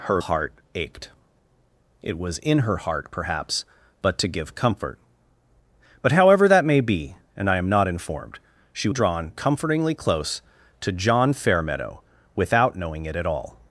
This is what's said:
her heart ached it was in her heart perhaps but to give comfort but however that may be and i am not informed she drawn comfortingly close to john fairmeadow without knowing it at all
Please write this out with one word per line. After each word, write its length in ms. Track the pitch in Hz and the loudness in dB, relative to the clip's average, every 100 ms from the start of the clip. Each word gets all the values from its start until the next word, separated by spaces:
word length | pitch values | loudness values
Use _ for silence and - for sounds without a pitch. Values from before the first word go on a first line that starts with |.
her 160 | - 95 | 0 -2
heart 360 | - 80 73 _ _ | 0 -2 -4 _ _
ached 360 | 92 73 - - _ _ _ _ _ _ _ _ _ | -10 -8 -12 -20 _ _ _ _ _ _ _ _ _
it 160 | - 82 | -10 -6
was 200 | 87 82 | -6 -6
in 200 | 151 151 | 0 0
her 180 | 113 87 | 0 -2
heart 340 | - 78 - | -4 -6 -6
perhaps 540 | - 85 78 - - - _ _ _ | -8 -4 -6 -4 -8 -10 _ _ _
but 180 | 95 - | -2 -2
to 80 | 95 | -4
give 280 | 78 78 | -4 -8
comfort 440 | - 123 95 67 - _ _ _ _ _ _ _ _ _ _ | -2 -2 -2 -8 -10 _ _ _ _ _ _ _ _ _ _
but 100 | - | 2
however 360 | 160 185 196 196 | 6 6 6 8
that 180 | 190 | 6
may 160 | 156 143 | 6 4
be 340 | 113 90 69 - _ | 4 -2 -4 -14 _
and 140 | - 98 | -4 0
i 80 | 92 | 2
am 120 | 90 | 2
not 180 | 101 95 | 2 2
informed 520 | 87 - 76 57 - _ _ _ - | -2 -6 -8 -10 -20 _ _ _ -4
she 120 | 107 | -2
drawn 420 | 95 101 85 82 - | 0 0 0 -6 -4
comfortingly 560 | 139 143 160 156 160 | -2 0 0 -2 -2
close 480 | 156 - 82 76 - _ _ _ _ | -2 -2 -2 -2 -8 _ _ _ _
to 100 | - | -6
john 440 | 92 101 120 131 | -2 2 4 2
fairmeadow 680 | 139 120 87 80 67 55 - _ _ _ | 2 0 0 0 -6 -8 -12 _ _ _
without 400 | - 90 117 127 | -4 2 4 2
knowing 300 | 92 85 78 | 0 -8 -6
it 100 | 80 | -6
at 120 | 82 85 | -4 -2
all 320 | 73 - - _ | -4 -8 -18 _